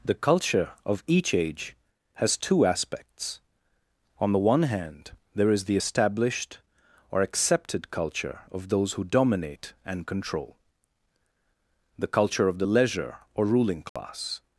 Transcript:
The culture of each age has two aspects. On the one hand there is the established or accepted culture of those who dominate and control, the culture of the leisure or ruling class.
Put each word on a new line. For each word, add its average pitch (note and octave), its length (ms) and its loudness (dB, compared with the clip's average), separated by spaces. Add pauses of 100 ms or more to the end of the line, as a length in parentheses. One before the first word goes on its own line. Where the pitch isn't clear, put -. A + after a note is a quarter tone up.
The G2+ 120 0
culture C#3 560 2 (120)
of G2+ 220 -2
each F3 300 2
age D#2+ 400 -2 (400)
has - 200 0
two E3+ 300 2
aspects. - 760 -4 (760)
On G2+ 140 2
the G2+ 80 4
one A2+ 240 4
hand E2+ 480 -6 (240)
there G#2 160 4
is G2 140 0
the G2+ 120 2
established A2 840 -2 (520)
or F#2+ 100 0
accepted - 680 -2
culture D2+ 600 -6
of F#2 180 -10
those G2+ 240 0
who G2 120 -6
dominate F#2 680 0 (140)
and F2+ 180 -6
control, F#2 520 -6 (1400)
the G2 100 -2
culture G#2 400 2
of F2+ 120 0
the F#2+ 80 0
leisure G2+ 540 0 (160)
or G#2+ 100 2
ruling G#2 380 2
class. - 580 -10 (180)